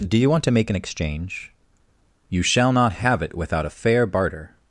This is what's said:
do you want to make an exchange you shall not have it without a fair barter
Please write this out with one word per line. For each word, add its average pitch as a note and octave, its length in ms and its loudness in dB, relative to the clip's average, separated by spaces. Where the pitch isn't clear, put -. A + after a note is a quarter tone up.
do G#2+ 100 2
you C3 140 4
want D#3+ 140 2
to C3+ 60 2
make A2+ 200 2
an G2+ 40 0
exchange E2+ 760 -6
you F2+ 140 0
shall B2 320 2
not B2 200 2
have A#2+ 280 0
it D#2 140 -6
without D#2+ 320 -2
a - 20 -4
fair A#2 380 0
barter F2 480 -4